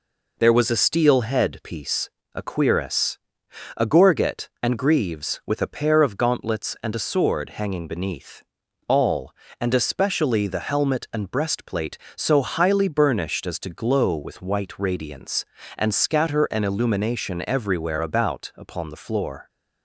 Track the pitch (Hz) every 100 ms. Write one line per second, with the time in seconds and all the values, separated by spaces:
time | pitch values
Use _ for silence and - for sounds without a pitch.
0 | _ _ _ _ 113 117 117 117 - 170
1 | 151 131 113 131 95 67 - 80 69 -
2 | - _ _ - - - 139 90 69 -
3 | - - _ _ _ - - - 113 156
4 | 190 120 87 - - _ 120 120 139 156
5 | 92 78 - - - 107 95 - 151 156
6 | 143 101 123 123 110 107 - - 113 107
7 | - 185 143 80 73 - 104 92 82 82
8 | 95 73 - - _ _ _ _ - 139
9 | 117 76 65 _ - - 120 123 - -
10 | 196 - 143 110 101 90 - 143 143 131
11 | - 110 101 127 160 - - 87 78 -
12 | - - - 147 120 - 185 202 196 151
13 | 147 113 80 - 90 82 95 85 113 135
14 | 110 80 76 - 92 104 101 - 98 90
15 | 78 67 - - - _ - - 110 -
16 | - 151 160 147 151 110 101 98 120 101
17 | 110 120 - 87 - 131 101 90 80 80
18 | 82 113 104 71 - - 101 90 80 76
19 | - 110 82 67 - _ _ _